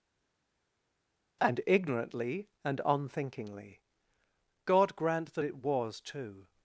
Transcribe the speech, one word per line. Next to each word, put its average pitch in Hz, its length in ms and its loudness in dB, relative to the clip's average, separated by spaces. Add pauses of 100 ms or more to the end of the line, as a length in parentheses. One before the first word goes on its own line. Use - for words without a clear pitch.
(1400)
And 127 240 2
ignorantly 143 800 0 (160)
and 139 200 0
unthinkingly? 123 960 -2 (840)
God 190 300 6
grant 160 380 -2
that 151 120 0
it 139 220 -4
was 123 360 0
too! 104 480 -12 (160)